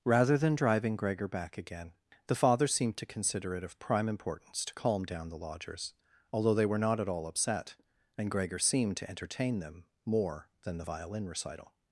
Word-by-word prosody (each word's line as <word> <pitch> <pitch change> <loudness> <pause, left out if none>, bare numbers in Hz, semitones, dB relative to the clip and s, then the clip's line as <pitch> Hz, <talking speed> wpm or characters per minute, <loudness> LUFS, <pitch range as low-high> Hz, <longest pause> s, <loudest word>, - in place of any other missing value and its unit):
Rather 125 +4 +7
than 155 +1 +4
driving 110 -4 +3
Gregor 100 -1 -2
back - - -7
again, 85 0 -10 0.3
the - - +2
father 125 +4 +6
seemed 120 -6 +2
to - - -6
consider 100 -3 -1
it 90 - -7
of 90 - -10
prime 105 +1 +1
importance 105 -2 -4
to - - -7
calm 105 -6 0
down 85 -3 -7
the 80 -1 -10
lodgers, - - -8 0.4
although 110 0 +4
they 110 0 +4
were 105 +1 +1
not 110 +1 +2
at 105 - -2
all 85 -4 -3
upset 80 - 0 0.4
and 105 -1 -2
Gregor 95 -2 -2
seemed 115 -7 +4
to - - -8
entertain 125 -5 -3
them 85 +2 -13 0.2
more 95 -9 -1
than 90 - -5
the 85 - -8
violin 90 +6 -6
recital. 85 - -7
105 Hz, 190 wpm, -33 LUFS, 90-110 Hz, 0.4 s, Rather